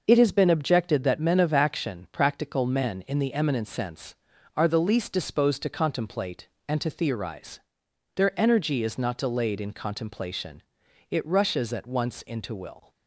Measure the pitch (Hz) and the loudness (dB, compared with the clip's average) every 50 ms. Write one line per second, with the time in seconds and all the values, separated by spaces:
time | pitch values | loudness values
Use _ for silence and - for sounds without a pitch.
0 | _ - 233 226 240 196 - - 190 180 170 156 139 - 175 180 175 - 156 135 | _ 6 8 8 8 6 6 4 6 6 4 2 4 4 4 4 4 2 0 2
1 | 127 135 120 - 156 165 180 185 180 156 151 139 143 151 - - - 113 92 85 | 2 0 0 2 2 2 4 4 4 4 4 4 4 2 0 -4 -6 -6 -8 -8
2 | 90 _ - - 147 139 - - 151 - - 139 123 127 131 135 131 117 95 95 | -12 _ -2 0 0 0 0 -2 -10 -4 -2 -2 0 0 0 0 -2 -2 -4 -6
3 | - - 139 143 139 135 - 143 156 151 139 120 110 - - - 107 87 80 - | -6 -4 -2 0 0 0 -2 -2 0 0 0 -2 -4 -6 -6 -6 -6 -6 -8 -14
4 | - - - _ _ _ _ _ _ _ _ - 165 160 160 165 165 190 226 240 | -18 -20 -20 _ _ _ _ _ _ _ _ 0 2 2 2 2 2 2 2 0
5 | - - - 185 - - - 151 143 143 135 - - 143 - - 160 151 - - | 0 -2 -4 -4 -4 -2 -2 2 2 2 0 0 -6 -8 -2 -2 -2 -2 0 -4
6 | 113 104 - 117 98 92 90 - - _ _ _ _ - 151 147 - 165 - - | -8 -6 -6 -6 -6 -6 -8 -12 -18 _ _ _ _ -4 -4 -2 -2 -4 -4 -2
7 | 170 147 127 104 95 85 78 - - - - - _ _ _ _ _ _ _ _ | -2 -2 -2 -2 -4 -8 -8 -12 -16 -18 -20 -20 _ _ _ _ _ _ _ _
8 | _ _ _ - 190 196 - - 202 233 240 220 - - 147 123 110 110 - - | _ _ _ 0 0 0 2 2 2 4 4 2 2 0 -2 0 0 -2 -2 -2
9 | 123 120 120 - 143 127 120 123 117 110 104 98 104 104 104 - - 104 107 - | -2 -2 -2 -2 -4 -2 0 0 0 0 -2 -2 -6 -8 -8 -6 -6 -6 -4 -4
10 | 117 104 - - 92 90 92 - - 82 71 - _ _ _ _ _ _ _ _ | -8 -10 -8 -8 -8 -6 -6 -8 -10 -10 -14 -16 _ _ _ _ _ _ _ _
11 | _ _ - 165 - 151 175 196 202 - - 143 120 107 120 101 - 120 127 127 | _ _ -4 -4 -2 0 0 0 0 0 -2 -2 -2 -2 -4 -8 -6 -4 -4 -2
12 | 120 123 - - - - 117 113 107 - 113 98 92 78 - - _ _ _ _ | -2 -2 -6 -10 -12 -8 -8 -8 -6 -6 -8 -8 -8 -12 -12 -16 _ _ _ _
13 | _ | _